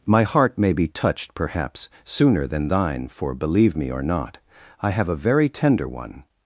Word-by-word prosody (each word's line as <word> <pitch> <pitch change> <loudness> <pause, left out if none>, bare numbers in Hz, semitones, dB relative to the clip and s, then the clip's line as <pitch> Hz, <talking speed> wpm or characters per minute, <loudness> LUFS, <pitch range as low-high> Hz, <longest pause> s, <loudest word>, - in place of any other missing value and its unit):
My 110 +2 +6
heart 135 +1 +3
may 100 -3 +3
be 85 -3 +1
touched, 80 - -3
perhaps, - - -5 0.2
sooner 70 - +2
than 75 0 -3
thine; 80 -10 -1
for, 65 0 -7
believe 80 - +2
me 70 -4 -3
or 65 +1 -5
not, 85 +5 -4 0.4
I 105 - 0
have 105 -2 -1
a 80 -5 -3
very 145 - +4
tender 140 - +1
one. 65 0 -12
90 Hz, 185 wpm, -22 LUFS, 70-110 Hz, 0.4 s, My